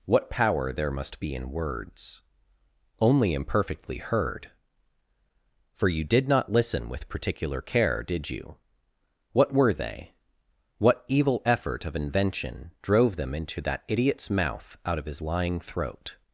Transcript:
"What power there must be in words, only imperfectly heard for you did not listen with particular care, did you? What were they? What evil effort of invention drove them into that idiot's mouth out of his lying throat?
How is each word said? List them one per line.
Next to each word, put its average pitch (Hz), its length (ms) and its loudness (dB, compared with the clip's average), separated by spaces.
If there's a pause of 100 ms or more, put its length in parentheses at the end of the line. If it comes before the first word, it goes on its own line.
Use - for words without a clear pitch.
"What - 240 2
power 78 440 0
there 76 180 0
must 67 280 -4
be 73 160 -4
in 65 160 -6
words, 69 680 -4 (800)
only 117 340 4
imperfectly - 640 -2
heard - 540 -4 (1300)
for 98 80 4
you 80 140 0
did 120 240 4
not 135 240 2
listen 110 380 2
with - 200 -8
particular - 500 -4
care, 67 440 0
did 80 260 -4
you? - 280 -10 (760)
What 131 200 4
were 135 220 4
they? 57 400 -6 (640)
What 117 300 4
evil 135 380 2
effort 117 400 0
of 76 100 -6
invention 73 760 -2 (100)
drove 107 340 4
them 69 180 -6
into 78 280 -6
that 71 260 -4
idiot's 123 420 0
mouth 87 460 -2 (100)
out 85 140 0
of 71 60 -8
his 76 160 -6
lying 87 400 -2
throat? - 560 -8 (160)